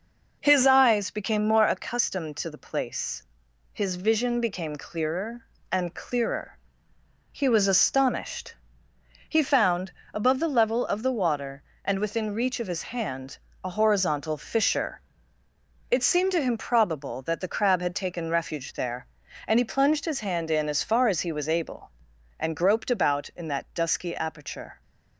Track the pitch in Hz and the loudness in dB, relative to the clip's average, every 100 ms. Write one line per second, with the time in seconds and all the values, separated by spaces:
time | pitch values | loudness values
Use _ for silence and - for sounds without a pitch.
0 | _ _ _ _ - 285 262 269 254 214 | _ _ _ _ 4 6 6 6 6 4
1 | 196 - 202 214 214 220 175 185 - 240 | 0 -6 -2 0 4 4 4 2 -4 -4
2 | - 185 156 147 165 147 - 151 120 - | -2 -4 -6 -6 -8 -8 -4 -4 -4 -6
3 | - - _ _ _ _ _ - 196 180 | -8 -10 _ _ _ _ _ -4 -4 0
4 | 196 214 240 240 226 196 156 151 - 170 | 0 2 0 0 -2 -4 -6 -6 -6 -4
5 | 156 170 214 240 _ _ - 185 175 - | -2 -2 -6 -10 _ _ -4 -2 -2 -8
6 | - 247 220 123 - - _ _ _ _ | -4 -2 0 -2 -6 -18 _ _ _ _
7 | _ _ _ - 277 226 196 185 - 269 | _ _ _ -2 2 4 4 2 2 2
8 | 262 139 - - - - _ - _ _ | 2 0 -6 -12 -14 -20 _ -20 _ _
9 | _ - - 320 285 269 196 175 190 - | _ -20 -2 0 2 4 4 2 -4 -12
10 | - 214 226 262 320 254 220 233 - 214 | -10 0 2 2 2 4 4 2 0 0
11 | 247 240 175 143 139 156 _ _ - 196 | -2 2 2 2 -2 -10 _ _ -4 -2
12 | 202 226 214 208 254 - 196 170 - 247 | 0 -2 -2 -2 -2 -2 -4 -6 -6 -4
13 | 175 131 131 - _ - 185 180 214 202 | -4 -4 -10 -14 _ -12 -8 2 2 4
14 | 180 147 156 151 - 226 - 143 101 - | 0 -2 -2 -6 -2 -2 0 -2 -4 -8
15 | _ _ _ _ _ _ _ _ - 254 | _ _ _ _ _ _ _ _ -2 0
16 | - 349 381 370 254 233 - 233 202 147 | 2 2 2 2 0 -2 2 2 2 0
17 | 139 123 135 165 180 - 202 180 180 175 | -4 -6 -4 -4 -4 0 2 2 0 -2
18 | 190 180 165 165 - 151 - - 123 123 | -4 -4 0 -2 -2 -8 -6 -4 -4 -4
19 | - _ _ - - 226 233 - 277 302 | -10 _ _ -16 0 0 2 2 2 2
20 | - 285 208 170 165 156 151 147 - 233 | -2 -4 -2 -2 0 0 0 -2 0 2
21 | 247 180 175 151 143 165 - - - _ | 2 2 -2 -2 0 0 -2 -10 -14 _
22 | - _ - _ 165 151 180 226 - 196 | -20 _ -20 _ -4 2 2 2 0 0
23 | 156 143 - - 160 139 - - 165 - | 2 0 -4 -10 -4 -4 -4 -4 -2 -2
24 | 175 - 160 151 - 139 117 - _ _ | -4 -4 -6 -6 -12 -10 -12 -16 _ _
25 | _ | _